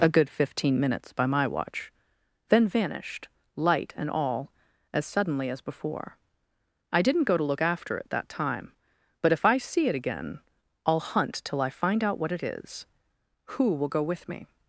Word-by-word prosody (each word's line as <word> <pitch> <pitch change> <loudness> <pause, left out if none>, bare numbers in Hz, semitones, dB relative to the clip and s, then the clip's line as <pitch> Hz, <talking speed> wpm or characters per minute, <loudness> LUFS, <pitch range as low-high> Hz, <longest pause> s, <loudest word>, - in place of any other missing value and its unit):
"A 165 - +9
good 155 -3 +5
fifteen 140 -2 +1
minutes 130 -3 -1
by 125 - +1
my 140 +1 +3
watch, - - -5 0.6
then 220 +1 +7
vanished, 205 -4 -3 0.3
light 170 +3 +2
and 150 - -4
all, 140 -2 -2 0.4
as 150 - 0
suddenly 155 -10 0
as 125 0 -5
before. - - -8 0.7
I 175 - +5
didn't 300 +4 +4
go 185 -7 +4
to 155 - -1
look 145 0 -1
after 170 - 0
it - - -10
that - - -3
time, - - -4 0.5
but 165 -1 +5
if 160 - -4
I 240 - +7
see 310 +3 +1
it - - 0
again 130 - -5 0.5
I'll 160 0 +3
hunt - - -1
till 140 - -3
I 130 - +2
find 180 +10 0
out 205 -2 +1
what 160 +1 -2
it 180 - -3
is. - - -7 0.7
Who 240 -9 +3
will 145 -1 -2
go 155 0 +1
with 175 +3 -3
me?" - - -10
160 Hz, 185 wpm, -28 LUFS, 140-195 Hz, 0.7 s, A